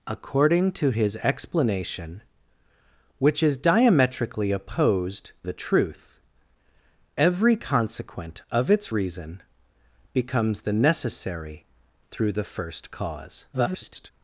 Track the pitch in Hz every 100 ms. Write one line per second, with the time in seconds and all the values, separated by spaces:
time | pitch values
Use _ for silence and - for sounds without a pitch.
0 | - 107 - 135 151 175 190 190 143 110
1 | 104 104 127 135 - 170 123 95 90 -
2 | 82 92 _ _ _ _ _ _ _ _
3 | _ _ 139 151 156 131 170 190 247 160
4 | 127 - 113 - 101 98 - - 139 95
5 | 90 101 - _ 90 - - 185 90 -
6 | _ _ _ _ _ _ _ _ _ _
7 | _ - 160 180 226 226 - 135 107 -
8 | - - 82 - _ 120 131 208 - 110
9 | 92 87 78 92 _ _ _ _ _ _
10 | _ 131 123 127 110 104 - 107 135 165
11 | 117 - - 85 78 78 _ _ _ _
12 | _ - 107 101 101 - 82 - - -
13 | 92 78 - - - 131 180 185 - -
14 | - _